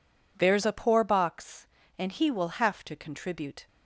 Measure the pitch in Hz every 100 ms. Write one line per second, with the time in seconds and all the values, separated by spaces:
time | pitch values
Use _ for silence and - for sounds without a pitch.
0 | _ _ _ - 185 202 214 - - 226
1 | 202 202 170 - - - - _ _ -
2 | 185 - 311 220 170 - 226 - - 151
3 | 156 143 190 165 143 - - _